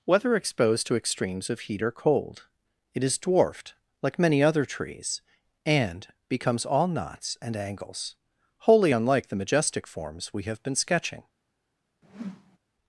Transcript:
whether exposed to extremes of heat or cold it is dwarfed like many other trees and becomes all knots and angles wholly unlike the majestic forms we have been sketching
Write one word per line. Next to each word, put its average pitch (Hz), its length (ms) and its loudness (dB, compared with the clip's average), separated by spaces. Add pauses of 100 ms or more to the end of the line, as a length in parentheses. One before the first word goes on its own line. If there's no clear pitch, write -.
whether 208 300 4
exposed 113 520 2
to 123 80 2
extremes 95 540 -4
of 117 120 -6
heat 101 220 -4
or 117 80 0
cold - 560 -2 (480)
it 127 80 0
is 131 160 0
dwarfed 160 560 0 (260)
like 139 160 -2
many 160 240 4
other 151 240 4
trees - 560 -8 (420)
and 110 440 0 (200)
becomes 123 380 -2
all 147 220 2
knots - 520 -6
and 113 160 -8
angles 98 600 -10 (440)
wholly 214 340 6
unlike 120 360 2
the - 80 -6
majestic 104 520 -2
forms 80 460 -12
we 101 100 -6
have 110 200 -8
been 135 140 -4
sketching - 460 -2 (1700)